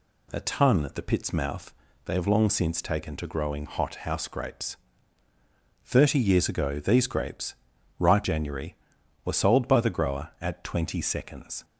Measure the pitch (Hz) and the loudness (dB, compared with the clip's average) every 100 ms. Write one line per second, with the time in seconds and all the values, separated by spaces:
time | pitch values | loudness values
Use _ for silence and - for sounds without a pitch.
0 | _ _ _ 85 - - 139 95 71 - | _ _ _ -6 -6 2 4 4 0 -6
1 | - 110 - 85 71 85 - _ _ _ | -2 -4 0 -2 -2 -6 -12 _ _ _
2 | - 90 90 104 107 - 82 80 - 80 | -4 -2 2 2 2 2 -2 -2 -4 -4
3 | 78 73 80 80 76 73 73 - 73 - | -4 -10 -6 -4 -4 -4 -6 -4 -4 -4
4 | 80 80 - - 64 - - - _ _ | -6 -6 -6 -8 -8 -10 -12 -12 _ _
5 | _ _ _ _ _ _ _ _ _ 123 | _ _ _ _ _ _ _ _ _ 4
6 | 147 147 104 90 - 90 71 73 87 123 | 6 4 4 4 4 -2 -2 -2 4 4
7 | 123 71 65 - - - _ _ _ _ | 4 -4 -4 -8 -14 -14 _ _ _ _
8 | 87 101 101 80 73 69 78 _ _ _ | 4 4 2 -2 -2 -6 -10 _ _ _
9 | _ _ - - 98 123 123 127 110 87 | _ _ -6 0 4 4 4 2 2 0
10 | 73 69 76 _ 85 87 - 87 82 92 | -2 -2 -8 _ -6 -6 -4 -2 -2 -4
11 | - - - 65 - - - | -4 -6 -8 -16 -12 -14 -14